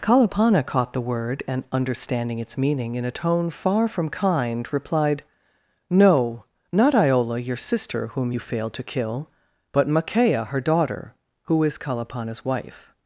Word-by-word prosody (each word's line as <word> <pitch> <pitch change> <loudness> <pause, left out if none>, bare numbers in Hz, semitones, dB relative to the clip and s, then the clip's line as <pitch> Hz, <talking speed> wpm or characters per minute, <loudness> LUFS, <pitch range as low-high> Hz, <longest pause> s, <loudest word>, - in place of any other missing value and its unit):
Kalapana 220 - +4
caught 125 -3 -1
the 130 - -2
word, 120 +2 -3
and, 130 -1 -3
understanding 125 -2 -2
its 115 0 -7
meaning, 135 -4 -1
in 125 0 -3
a 125 - -2
tone 170 +5 0
far 205 +7 +1
from 170 -6 -3
kind 125 - -1
replied: 150 0 0 0.7
"No, 140 - +5 0.3
not 240 +10 +5
Iola, 125 - +3
your 125 0 -4
sister, 130 - -1
whom 120 +1 -3
you 120 0 -3
failed 110 0 -5
to 130 - -5
kill, 125 +3 -5 0.4
but 140 0 +3
Makea, 160 - +2
her 135 0 -2
daughter, 160 +1 0 0.3
who 160 -1 +2
is 150 -2 0
Kalapana's 120 -3 -6
wife." 130 -1 -6
130 Hz, 150 wpm, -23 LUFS, 120-170 Hz, 0.7 s, No